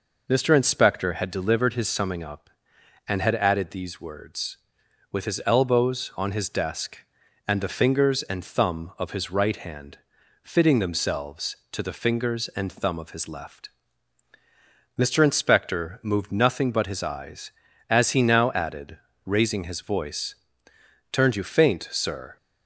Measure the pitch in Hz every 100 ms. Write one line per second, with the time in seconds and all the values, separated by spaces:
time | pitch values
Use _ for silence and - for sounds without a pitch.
0 | _ _ - 131 - 151 - - 110 -
1 | 92 85 98 95 95 113 123 117 107 -
2 | 95 90 78 73 _ _ _ _ _ _
3 | - 101 110 107 101 101 87 95 90 -
4 | 80 76 76 - - - _ _ _ _
5 | _ 98 104 92 - 120 127 123 127 127
6 | - - 98 104 92 98 80 - - -
7 | _ _ _ _ - 104 95 - 127 135
8 | 139 131 - 92 - - 101 82 82 -
9 | 92 98 - 95 107 104 87 76 71 -
10 | _ _ _ _ - - 160 127 92 82
11 | - 78 73 76 - - _ - 92 -
12 | 117 117 120 117 - - 98 - 98 85
13 | 80 80 - 76 71 _ - _ _ _
14 | _ _ _ _ _ _ _ _ _ -
15 | 123 - 151 - - 107 - 87 82 87
16 | 107 104 98 101 123 - 131 113 92 98
17 | 82 71 71 - - _ _ _ _ 117
18 | 120 139 120 117 123 92 80 76 71 85
19 | _ _ - 101 113 104 85 87 - 101
20 | 73 - - - _ _ _ _ _ _
21 | _ - 131 104 90 - 156 87 - -
22 | - 69 64 - _ _